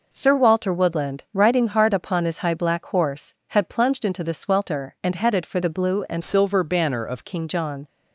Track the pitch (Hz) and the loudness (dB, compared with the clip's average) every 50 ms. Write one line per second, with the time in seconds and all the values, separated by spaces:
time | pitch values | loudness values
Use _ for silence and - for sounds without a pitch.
0 | _ _ _ - - 277 285 269 254 226 220 220 - 196 175 175 185 175 165 156 | _ _ _ 0 2 4 4 6 6 4 4 4 2 -2 0 2 2 2 2 0
1 | 143 139 135 139 _ _ - 190 202 226 247 254 240 208 196 220 214 220 202 180 | -2 -2 -6 -10 _ _ 0 2 4 4 4 4 0 2 2 2 2 4 2 0
2 | - - 190 175 170 165 165 - - 175 165 165 175 165 170 170 - - - 185 | -2 -2 -2 0 0 -2 -2 -2 -2 -2 -2 0 0 -2 -2 -2 -4 -2 0 0
3 | 165 143 139 147 - - _ _ _ _ - 214 196 _ - - 233 262 269 - | 0 0 -2 -6 -12 -16 _ _ _ _ 0 0 0 _ -2 0 0 0 0 0
4 | - 196 185 - 165 160 160 - - - 190 196 202 - 160 139 135 135 _ _ | -2 -4 -4 -2 -4 -6 -6 -6 -2 0 0 0 0 -2 -4 -4 -4 -8 _ _
5 | - 180 175 170 208 233 214 185 165 - - 185 175 170 160 185 180 185 185 208 | -4 -4 -2 0 0 0 0 0 -4 -2 -4 -2 -2 -2 -2 -2 -2 0 0 -2
6 | - - - 170 - - - 196 202 190 202 190 170 147 180 175 165 147 131 117 | -4 -4 -6 -6 -4 0 2 2 2 4 2 -2 0 0 0 0 0 0 -2 -2
7 | 110 - 127 - _ - - 170 165 156 - 175 160 151 143 139 147 _ _ _ | -4 -6 -8 -8 _ -8 -6 -6 -6 -4 -4 -4 -4 -4 -6 -8 -12 _ _ _
8 | _ _ | _ _